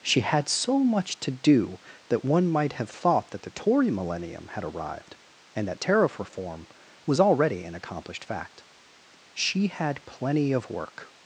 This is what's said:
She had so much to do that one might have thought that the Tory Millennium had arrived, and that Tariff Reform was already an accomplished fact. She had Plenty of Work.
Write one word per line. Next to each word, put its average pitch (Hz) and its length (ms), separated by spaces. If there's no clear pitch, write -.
She - 200
had 147 280
so 269 300
much 226 420
to - 100
do 123 480
that 120 160
one 170 220
might 151 260
have 113 160
thought 156 420
that - 120
the - 80
Tory 247 400
Millennium 85 580
had - 140
arrived, 78 520
and 104 120
that 87 120
Tariff 196 400
Reform 85 480
was 147 140
already 147 440
an 85 120
accomplished - 500
fact. - 380
She - 340
had 151 380
Plenty 143 460
of 127 180
Work. - 440